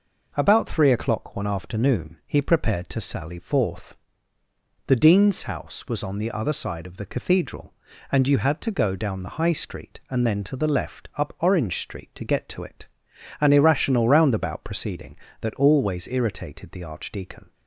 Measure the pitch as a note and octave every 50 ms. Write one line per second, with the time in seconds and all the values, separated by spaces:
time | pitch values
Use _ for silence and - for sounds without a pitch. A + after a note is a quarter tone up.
0 | _ _ _ _ _ _ _ - C#3+ G3 G#3+ A3+ G#3+ - - - D3+ C#3 B2 -
1 | - - A2+ - - - - G#2 G2+ G#2 G2+ F#2+ - - - G#2+ A#2+ C#3 B2+ F2+
2 | D#2 D2+ - _ _ _ - C#3+ C#3 - C3+ - - A#2 G2+ F2 F2+ _ - A2+
3 | - - - F#2 D#2+ E2+ F2 E2+ - - - C#3 A#2 F2 - - - - - _
4 | _ _ _ _ _ _ _ _ _ _ _ _ _ _ _ _ _ - C3+ A2+
5 | C3 D#3 F3+ G3 G3+ G#3 F#3+ - - - F2+ D#2 - - - - - - A#2 -
6 | - F#2+ G2 G2+ G#2+ A2+ A2 G#2+ A2 C#3 D3 - - G#2 F2 E2 E2 F2+ F2+ -
7 | - - - - - - F#3 F#3+ D3+ - - C2 - - _ _ _ _ - -
8 | - - - C3+ C3 C3+ C#3+ A2 G2 C3+ D#3 _ - A3+ G3 - A#2 F#2+ G2 F2+
9 | G#2+ G#2 F#2+ F#2+ F2+ F2+ - - E3 E3+ E3 - - _ - D#2+ - _ _ -
10 | _ _ C3 B2 B2 A#2 G#2 G2+ G2 - - B2+ D#3 D3+ D3 A#2 D#2+ D2 - -
11 | _ - _ - D3+ - - _ - F3+ G3+ F3 B2 F#2 - - - _ - -
12 | - _ _ - A2 - C#3+ - _ - - - E2+ - - _ - _ _ _
13 | _ _ _ - - - - - D3+ C#3+ C#3+ C#3+ C#3 D#3+ D3+ - - - C3 A#2+
14 | A2+ A#2 C3+ D#3+ E3 C#3+ A2+ F#2+ - E2 D#2 - _ - G2 - - A2 F#2 D#2
15 | D2 C#2 C#2+ - - - - - - A2+ - - C#3 C#3+ D#3 D3 A#2 G2+ F#2 F2+
16 | - - B2+ B2+ A#2+ G#2+ - - F2+ D2+ D2 - - F2 - F2+ F2 D#2+ D#2 -
17 | - - - G2+ F#2 _ - - - - _ _ _